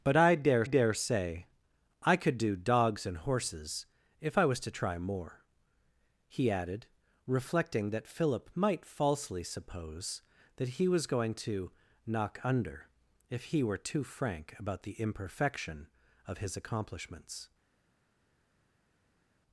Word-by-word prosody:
But 140 +2 +5
I 170 +1 +10
dare 140 -7 +5
dare 115 -2 +5
say 90 -6 -1 0.6
I - - +8
could - - +2
do 110 -3 +1
dogs 110 +2 +3
and 90 -3 -4
horses 85 - -2 0.3
if 155 -1 -3
I - - +8
was 130 -3 +3
to 115 - -5
try 85 -4 -3
more," 90 -2 -6 0.8
he 125 -4 +1
added, 95 +4 -3 0.4
reflecting 130 -4 +1
that 110 0 -4
Philip 150 -10 -1
might 185 -2 +2
falsely 145 - 0
suppose 85 +2 -7 0.4
that 130 -1 -2
he 185 +9 +1
was 175 -6 +3
going 115 -5 0
to 100 -5 -4 0.3
"knock 110 -2 -2
under," 125 -3 -1 0.4
if 120 0 -6
he 155 -1 +1
were 105 -5 +1
too 145 - -3
frank 115 - -5
about 100 -3 -6
the 100 -2 -9
imperfection 95 - -3 0.4
of - - -8
his - - -5
accomplishments. - - -7
115 Hz, 130 wpm, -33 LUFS, 95-135 Hz, 0.8 s, I